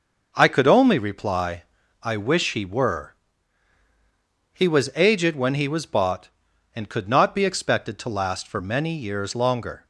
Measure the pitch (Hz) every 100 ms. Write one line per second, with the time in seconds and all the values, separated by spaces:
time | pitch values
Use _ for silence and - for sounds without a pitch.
0 | _ _ _ - 151 - 131 214 262 165
1 | 101 98 107 90 87 87 _ _ _ _
2 | 117 110 104 170 - 117 95 107 123 82
3 | 73 _ _ _ _ _ _ _ _ _
4 | _ _ _ _ _ _ 185 151 127 -
5 | 196 214 170 151 127 139 139 160 - 107
6 | 92 90 - _ _ _ _ 117 104 120
7 | 98 135 196 196 190 - - 113 - 101
8 | 123 101 95 92 - 107 92 127 160 160
9 | 104 101 101 117 127 123 98 73